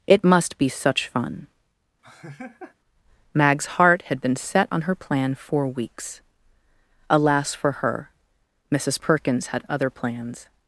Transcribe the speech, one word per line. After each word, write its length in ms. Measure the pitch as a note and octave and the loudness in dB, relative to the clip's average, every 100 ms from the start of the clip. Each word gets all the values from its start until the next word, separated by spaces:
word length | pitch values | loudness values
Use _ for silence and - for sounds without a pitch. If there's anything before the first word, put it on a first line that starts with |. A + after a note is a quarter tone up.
| - | 4
It 160 | G3+ | 4
must 340 | F3+ F3+ - - | 6 4 2 -2
be 100 | C3+ | -4
such 400 | - C#3 - | 0 -2 -2
fun! 420 | - B2+ A#2+ - D3 _ _ _ _ _ - - E3 C#3+ B3 _ - _ _ _ _ _ _ | -4 -4 -4 -10 -16 _ _ _ _ _ -20 -20 -20 -16 -18 _ -20 _ _ _ _ _ _
Mag's 420 | D3+ C#3+ C#3+ - - | 2 2 2 -4 4
heart 260 | F3+ F3 | 4 4
had 180 | - C3+ | 0 -4
been 160 | B2+ C3 | -2 -4
set 320 | - F#3+ - | 0 0 0
on 120 | E3 | -2
her 120 | D#3+ | -4
plan 400 | F#3 - C#3 C3 | -6 -2 -2 -2
for 320 | C3+ - D3+ C3+ | -4 -4 -2 -2
weeks. 540 | B2+ A2+ - - - _ _ _ _ _ _ _ _ _ | -4 -8 -8 -16 -16 _ _ _ _ _ _ _ _ _
Alas 420 | D3+ D3 C#3+ C#3+ | 2 4 2 -2
for 200 | - C#3+ C#3 | -4 -4 -2
her! 280 | B2+ - - _ _ _ _ _ _ | -4 -4 -10 _ _ _ _ _ _
Missus 280 | C#3+ - - | -4 -2 -4
Perkins 480 | - D#3 - B2 - | 0 0 2 -2 -4
had 180 | B2 - | -8 -6
other 220 | D3 C3 | -4 -4
plans. 580 | - B2 A#2+ A#2+ B2 - _ | -4 -6 -6 -10 -12 -18 _